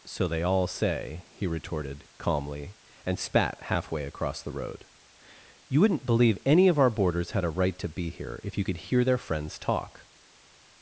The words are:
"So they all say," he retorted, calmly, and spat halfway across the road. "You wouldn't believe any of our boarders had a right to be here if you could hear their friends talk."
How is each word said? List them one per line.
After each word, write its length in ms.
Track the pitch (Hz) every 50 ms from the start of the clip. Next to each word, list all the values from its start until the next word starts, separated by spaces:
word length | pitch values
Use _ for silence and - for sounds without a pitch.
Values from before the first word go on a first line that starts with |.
| -
"So 220 | - - - 101
they 160 | 82 80 82 82
all 240 | 90 95 95 92
say," 580 | 90 - - 113 95 80 65 50 58 71 87 - -
he 160 | - - 101
retorted, 600 | 87 82 78 - - - 78 71 69 71 71 - - _
calmly, 600 | - - 87 82 73 69 71 73 73 73 90 101 _ _ - - - -
and 140 | 95 92 -
spat 380 | - - - 117 98 71 - - -
halfway 420 | - 95 87 - - - 76 71
across 360 | 73 - - 82 71 71 -
the 100 | - -
road. 340 | 67 69 62 52 - - - _ - - _ _ _ - - - - - - - - - _
"You 140 | _ 131 147
wouldn't 240 | 190 220 190 135 -
believe 320 | - 117 117 120 117 104 - -
any 220 | 180 156 180 190
of 120 | 185 160 147
our 100 | 135 123
boarders 420 | 110 107 98 90 82 87 85 -
had 120 | - 104 87
a 60 | 85
right 280 | 78 90 92 95 87 -
to 100 | - 85
be 200 | 78 92 87 82
here 300 | 73 - 71 62 58 - -
if 140 | 98 -
you 60 | 104
could 160 | 95 - 90 85
hear 260 | - - 131 123 123
their 140 | 127 127 123
friends 400 | - - 82 76 76 78 - -
talk." 480 | - - 110 82 - - - - - - _ - - _ _ _ _ _ _ _ _ - _ _